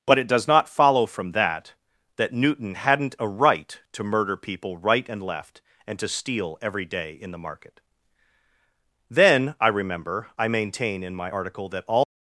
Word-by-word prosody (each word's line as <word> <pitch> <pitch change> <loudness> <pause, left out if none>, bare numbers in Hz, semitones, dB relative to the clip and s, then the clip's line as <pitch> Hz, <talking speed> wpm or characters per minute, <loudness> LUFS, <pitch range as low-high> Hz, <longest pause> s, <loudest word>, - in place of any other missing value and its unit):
But 135 -1 +7
it 130 - -2
does 125 +1 +2
not 155 +1 +6
follow 140 -5 +5
from 90 - -9
that - - 0 0.4
that - - -1
Newton 125 -6 -1
hadn't 140 +5 +1
a 110 - -2
right 80 -6 +2
to - - -7
murder 105 -2 -1
people 95 -2 -9
right 115 +9 +2
and 105 -4 -9
left 95 - -9 0.3
and - - -8
to - - -3
steal 110 -11 -4
every 105 -3 -5
day 80 -1 -7
in 95 - -13
the 85 - -13
market. 85 -1 -14 1.3
Then, 135 +2 +6
I 110 - +5
remember, 95 -6 -3
I 110 - 0
maintain 110 -2 -2
in 90 0 -10
my 90 +1 -8
article 95 0 -7
that - - -8
all... - - +2
105 Hz, 175 wpm, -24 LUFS, 95-125 Hz, 1.3 s, But